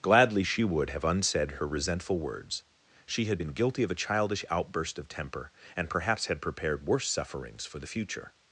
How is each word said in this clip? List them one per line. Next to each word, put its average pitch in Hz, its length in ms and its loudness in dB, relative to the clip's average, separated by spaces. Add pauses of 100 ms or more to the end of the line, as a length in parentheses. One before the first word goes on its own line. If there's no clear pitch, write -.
Gladly 107 420 8
she 113 200 2
would 82 260 2
have 73 180 -4
unsaid 82 480 2
her 76 140 -4
resentful 85 520 0
words; 62 440 -6 (420)
she - 200 -2
had 101 160 0
been 78 160 -4
guilty 123 280 2
of 90 100 2
a 87 40 0
childish 104 540 0
outburst 85 480 -2
of 71 100 -10
temper, 71 440 -8 (240)
and 85 140 -4
perhaps 101 360 0
had - 160 -2
prepared 76 440 -2
worse 127 220 0
sufferings 65 580 -6
for 76 140 -12
the - 80 -10
future. - 480 -8 (200)